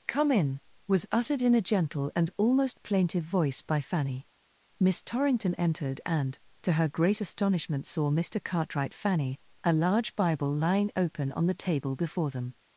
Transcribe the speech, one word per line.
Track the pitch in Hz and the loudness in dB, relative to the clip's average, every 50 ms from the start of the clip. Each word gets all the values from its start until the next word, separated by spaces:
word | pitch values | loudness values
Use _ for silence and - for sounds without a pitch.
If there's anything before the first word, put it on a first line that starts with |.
| _ | _
"Come | - - 269 302 294 | -4 -2 0 2 2
in," | 269 202 151 139 135 139 _ - - - _ | 4 2 2 0 -2 -6 _ -18 -20 -18 _
was | - 196 185 - - | 0 0 0 2 0
uttered | - 226 233 - 294 247 | 0 0 0 0 -2 0
in | 247 240 240 | 4 4 4
a | 240 | 4
gentle | 190 - 214 190 165 151 - 147 139 143 - | 2 2 2 2 2 0 -2 -4 -4 -2 0
and | 170 170 165 - | 0 0 0 0
almost | - 208 233 254 269 269 254 - _ | 0 2 2 4 2 2 0 -4 _
plaintive | - - 202 190 185 170 - 175 156 | -4 0 2 2 2 2 0 -2 -2
voice | 165 190 190 160 139 131 - | 0 0 0 0 0 -2 -4
by | - - 156 151 | -4 -2 -2 -2
Fanny. | 139 - - 160 139 139 127 131 - _ _ _ _ _ _ _ _ _ _ _ | -2 -2 -2 -2 -2 -2 -4 -6 -10 _ _ _ _ _ _ _ _ _ _ _
Miss | 185 185 180 - - | 2 2 2 0 -6
Torrington | - - 247 285 285 262 226 - 180 170 | -4 -2 0 0 2 0 0 0 -2 0
entered, | - 175 165 156 - 151 135 135 - - | 0 0 0 0 0 -2 -4 -4 -6 -4
and, | - 170 151 139 131 135 - - - - _ | -2 -2 0 0 -2 -4 -8 -16 -20 -20 _
to | - 185 160 | -2 0 2
her | 160 165 156 | 2 2 0
great | - 160 165 185 208 - | 2 2 2 2 2 0
astonishment, | 208 - - - 202 196 196 170 - - 147 135 135 | -2 -4 -2 0 0 0 2 0 0 -2 -4 -4 -2
saw | - - 165 151 147 | -4 -2 0 0 2
Mister | 147 160 170 - - 202 | 2 0 0 -2 -4 -6
Cartwright | - - 180 170 160 - - 147 139 - - | -4 -2 -2 -2 -2 -2 -2 -4 -4 -4 -6
Fanny, | - - 202 190 160 139 131 135 - - - - - - | -4 -2 0 0 0 0 -2 -4 -8 -12 -20 -20 -4 0
a | 170 160 | 2 2
large | 156 160 180 196 226 226 - _ | 2 2 2 2 0 -2 -2 _
Bible | - 190 170 160 143 143 143 | 0 0 0 0 0 0 -2
lying | 143 151 156 170 190 202 202 208 - | 0 0 0 2 2 2 0 0 0
open | 190 180 160 _ - 139 135 - | -2 -2 -2 _ -4 -4 -4 -2
on | - 170 | 0 0
the | 175 185 - | 0 -2 -2
table | - 180 165 139 - 135 135 | -2 -2 -2 -2 -2 -4 -4
before | 131 170 156 - 185 160 143 | -2 -4 -4 -2 -4 -4 -2
them. | 131 127 123 123 - _ _ _ _ | -4 -6 -6 -8 -10 _ _ _ _